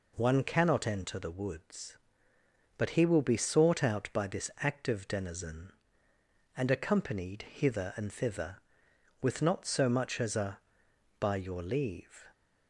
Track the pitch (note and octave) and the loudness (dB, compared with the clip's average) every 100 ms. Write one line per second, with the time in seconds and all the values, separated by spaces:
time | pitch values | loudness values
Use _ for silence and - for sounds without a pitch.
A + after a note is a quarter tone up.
0 | _ - A#2+ C3+ - E3+ E3+ B2+ A#2 G#2 | _ 0 4 4 4 2 4 4 0 -4
1 | F2 G2 E2+ F2 G2+ E2+ _ - - - | -6 -6 -8 -4 -4 -6 _ -16 -16 -18
2 | _ _ _ _ _ _ _ - A#2 - | _ _ _ _ _ _ _ -4 0 4
3 | E3+ E3 B2+ A#2 - D#3 E3 E3 C3+ G#2 | 6 4 4 0 2 6 6 6 2 0
4 | - A2 G2+ G2 - - C#3+ - - G#2 | -2 -4 -2 -6 -8 -4 -4 -2 -4 -4
5 | G2 G2+ F#2 E2+ E2 D#2+ F#2 _ _ _ | -2 -4 -4 -8 -10 -10 -14 _ _ _
6 | _ _ _ _ _ - B2+ C3 - G3+ | _ _ _ _ _ -4 0 0 2 0
7 | - G2+ F2+ G#2+ - - C#3+ G#2+ F#2 - | 0 -6 -6 -10 -14 0 0 0 -4 -6
8 | G#2 - B2+ - E2 F#2+ _ _ _ _ | -6 -2 -4 -2 -8 -8 _ _ _ _
9 | _ _ C3 - D#3 F#3+ - - C3 B2 | _ _ -2 0 0 0 -2 0 2 2
10 | B2 - A#2 A2 G2 - _ _ _ _ | -2 -4 -2 -2 -4 -6 _ _ _ _
11 | _ _ G#2 G2 F#2 F2+ F2 C3+ B2+ E2+ | _ _ -2 0 -4 -6 -2 -2 -2 -6
12 | - - - _ _ _ | -14 -20 -20 _ _ _